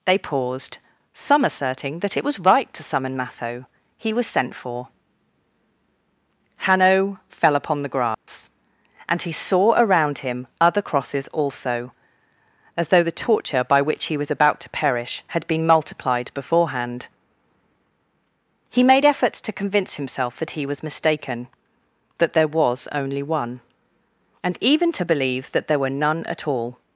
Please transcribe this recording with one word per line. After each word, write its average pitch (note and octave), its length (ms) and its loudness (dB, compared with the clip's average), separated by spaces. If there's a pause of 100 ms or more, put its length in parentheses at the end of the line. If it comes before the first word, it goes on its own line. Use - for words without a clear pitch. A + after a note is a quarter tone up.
They F#3 120 2
paused, C3 600 -4 (340)
some C#4+ 320 2
asserting C#3+ 540 -2
that G3 180 -2
it D3+ 60 -2
was C#4 160 -4
right G3 340 4
to - 100 -10
summon C3 320 -4
Matho. B2 500 -6 (320)
He A3 160 -4
was A#3 120 0
sent - 300 -2
for. B2 340 -10 (1700)
Hanno F#3+ 680 4
fell - 280 2
upon C#3+ 280 -2
the C#3 60 -6
grass; B2 600 -4 (580)
and F3 140 0
he E3 100 -4
saw G3 460 2
around E3 420 2
him B2+ 280 -6 (120)
other E3+ 220 4
crosses C#3 460 -2
also, B2 680 -4 (840)
as E3+ 120 -2
though F3 160 6
the E3 80 0
torture - 520 0
by C#3 180 4
which C#3+ 240 -2
he D#3 120 -2
was C#3+ 140 -4
about D3 300 4
to - 80 -14
perish B2 580 -2
had - 200 -4
been D#3+ 200 0
multiplied C3+ 640 0
beforehand; C3+ 760 -2 (1600)
he B3 100 2
made C4 240 6
efforts - 360 2
to - 120 -6
convince G3 420 -2
himself C3 440 -6
that - 120 -4
he D3 140 -6
was C#3 160 -6
mistaken, C3+ 680 -2 (720)
that D#3+ 160 2
there D#3+ 140 4
was C#3+ 440 0
only C#3 300 -4
one, C3+ 400 -4 (840)
and F3+ 180 -2
even D4+ 320 2
to F3 120 -4
believe C3 460 -2
that - 160 -2
there D3+ 120 2
were C3+ 120 0
none D3+ 340 0
at - 220 -6
all. B2 320 -4 (160)